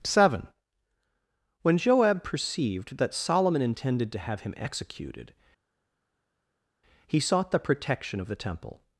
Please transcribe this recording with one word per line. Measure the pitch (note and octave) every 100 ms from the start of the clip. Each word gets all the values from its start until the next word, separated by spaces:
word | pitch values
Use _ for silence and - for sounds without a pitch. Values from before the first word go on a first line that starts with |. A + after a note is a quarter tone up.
Seven, | - G#3+ G3 G2+ - _ _ _ _ _ _ _ _ _ _ _
When | E3+ E3+
Joab | B3 B3+ G#3+ F#3+
perceived | - D3 - - B2 F#2 F#2 -
that | B2
Solomon | - - F3 F#3 D#3
intended | B2 A2+ C3+ B2 A2
to | A2
have | - G#2+
him | G#2 -
executed, | - - - - C#2 - A#1 _ _ _ _ _ _ _ _ _ _ _ _ _ _ _ _ _ _
he | D3+
sought | - F#3 F#3+
the | -
protection | - C#3 - C3 - G2+
of | F#2
the | G#2
Temple. | G2+ E2+ - - _